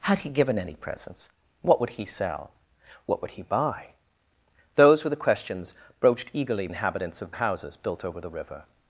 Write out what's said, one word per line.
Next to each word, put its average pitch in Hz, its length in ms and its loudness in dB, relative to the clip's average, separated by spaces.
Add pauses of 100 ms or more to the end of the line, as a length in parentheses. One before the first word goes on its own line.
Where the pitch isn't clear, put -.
Had 196 180 2
he - 100 -10
given 131 280 2
any 90 180 -6
presents? - 540 -12 (320)
What 170 180 6
would 120 120 0
he 107 140 -8
sell? 80 460 -6 (540)
What - 160 -2
would - 100 -8
he 92 120 -14
buy? 131 500 -2 (800)
Those 151 280 8
were 156 80 -2
the 139 40 -2
questions 95 580 -2 (260)
broached 123 340 4
eagerly 113 340 -4
inhabitants 90 560 -4
of 90 100 -12
houses 92 460 -4
built 92 280 -6
over 85 160 -8
the 87 80 -10
river. 76 360 -12 (240)